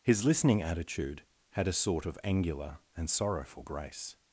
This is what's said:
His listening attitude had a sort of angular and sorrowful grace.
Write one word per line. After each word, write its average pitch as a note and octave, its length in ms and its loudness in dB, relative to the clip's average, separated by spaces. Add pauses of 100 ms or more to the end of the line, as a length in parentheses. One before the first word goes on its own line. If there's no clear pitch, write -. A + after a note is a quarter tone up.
His A2 220 4
listening C3 380 6
attitude D#2+ 600 -4 (260)
had F#2+ 160 0
a F#2 60 0
sort E2+ 340 0
of D#2 160 -6
angular D#2+ 560 -2 (180)
and E2 100 -4
sorrowful F2 540 -2
grace. - 560 -10 (180)